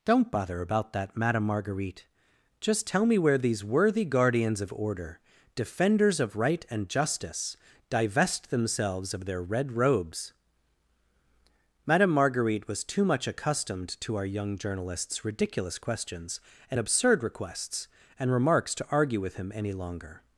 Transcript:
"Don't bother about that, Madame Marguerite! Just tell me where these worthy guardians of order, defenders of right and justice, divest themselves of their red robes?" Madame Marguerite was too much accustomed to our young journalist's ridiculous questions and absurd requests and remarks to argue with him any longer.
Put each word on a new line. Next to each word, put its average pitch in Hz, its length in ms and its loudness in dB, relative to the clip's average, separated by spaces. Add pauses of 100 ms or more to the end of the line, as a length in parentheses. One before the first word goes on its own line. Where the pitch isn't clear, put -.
"Don't 240 260 4
bother 92 300 -2
about 107 320 -2
that, 98 220 -4
Madame 113 280 2
Marguerite! 101 640 -4 (520)
Just - 280 0
tell 196 180 2
me 233 120 4
where 151 200 6
these 117 260 0
worthy 190 420 2
guardians 120 560 4
of 98 120 -6
order, 92 460 -6 (360)
defenders 202 640 2
of 117 160 0
right 120 340 0
and 107 200 -4
justice, - 680 -4 (320)
divest 117 600 0
themselves 101 640 -2
of 92 120 -8
their 92 180 -4
red 117 300 -2
robes?" 113 600 0 (1500)
Madame 180 260 4
Marguerite 123 560 2
was 104 160 -6
too - 200 0
much 165 240 2
accustomed 98 760 -4
to 110 140 -4
our 98 100 -2
young 101 320 -4
journalist's 92 680 -6
ridiculous 107 520 -2
questions 87 640 -8 (300)
and 123 100 -2
absurd 151 460 2
requests - 640 -8 (320)
and 127 120 0
remarks 127 440 2
to - 160 -8
argue 143 300 2
with 92 160 -6
him 95 180 -6
any 104 180 -4
longer. 87 500 -8 (140)